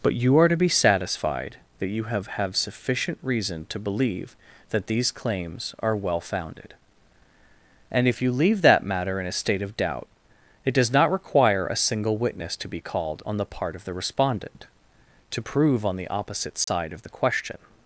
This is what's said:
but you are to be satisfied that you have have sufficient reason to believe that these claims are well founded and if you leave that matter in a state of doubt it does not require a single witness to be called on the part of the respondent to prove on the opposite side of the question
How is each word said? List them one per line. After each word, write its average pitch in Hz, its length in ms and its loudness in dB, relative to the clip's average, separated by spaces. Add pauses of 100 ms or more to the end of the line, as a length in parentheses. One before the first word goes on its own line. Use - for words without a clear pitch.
but - 120 2
you 127 220 4
are 165 100 8
to 165 100 2
be 175 120 2
satisfied 87 840 2 (240)
that 95 100 -2
you 110 160 -4
have 107 220 -4 (100)
have 98 180 -2
sufficient - 680 -4
reason 95 460 -4
to - 100 -6
believe 101 540 -2 (380)
that 104 160 -2
these 117 240 0
claims 90 680 -6
are 110 140 0
well 92 240 -2
founded - 540 -8 (1160)
and 123 160 4
if 120 140 2
you 127 100 2
leave 175 300 2
that 131 240 6
matter 95 340 -2
in 90 80 -4
a 90 40 -4
state 98 300 -2
of 101 160 -6
doubt 76 300 -2 (580)
it 135 80 0
does 120 180 4
not 139 200 4
require 117 560 2
a - 80 -2
single 107 420 0
witness 101 400 -4
to - 100 -10
be 85 120 -6
called 80 460 -4
on 107 120 -2
the 98 80 0
part 87 300 -6
of 90 100 -14
the 92 80 -6
respondent 117 720 -2 (680)
to - 100 -4
prove 131 460 2
on 92 120 0
the 92 120 -6
opposite 101 500 -6
side 85 340 -2
of 90 100 -14
the - 60 -16
question - 480 -2 (300)